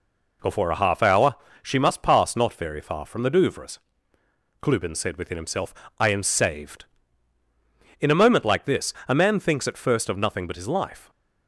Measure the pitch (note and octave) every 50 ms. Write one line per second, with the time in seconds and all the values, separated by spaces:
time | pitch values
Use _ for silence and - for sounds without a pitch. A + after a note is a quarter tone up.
0 | _ _ _ _ _ _ _ _ - F#2+ - - F#2+ E2+ D#2+ - G2 F#2 E2+ -
1 | A2+ G2+ F#2+ G2+ C3 C#3+ B2+ _ _ _ - - _ - - C3+ C3+ E3 - -
2 | - - D3+ A2+ F2+ - - A#2 A#2+ A2 - - E2+ D#2 D2+ D2+ - - E2+ D2+
3 | D2 - - G#2+ A#2+ C3 D3 F#3 E3+ G#2 D#2+ D2+ C2 - - - _ _ _ _
4 | _ _ _ _ _ _ _ _ _ _ _ _ - D3+ C3+ F#2+ - E2+ D#2+ -
5 | - F#2+ D2+ D2+ - - F#2 E2 E2 - - G2 F2+ - - - - - _ _
6 | A2 A2 G2+ G2+ F#2+ - - - B2 F2+ D2+ D2 D2 - - - - _ _ _
7 | _ _ _ _ _ _ _ _ _ _ _ _ _ _ _ _ _ _ - _
8 | - C#3+ D3+ E3+ G#3+ B3 A#3 D3+ - - G2 F2+ - C#3 C3+ G2+ - - - -
9 | - - C3 D3 F3+ G#3 G#3+ F#3+ - - D#3 C3 - B2 - - - C3 A#2+ A2+
10 | - - G2 G2 G#2 G#2 - G2+ F2+ E2+ F2 F2 F2+ G#2+ D#3+ G3 C#3+ - - -
11 | - _ _ _ _ _ _ _ _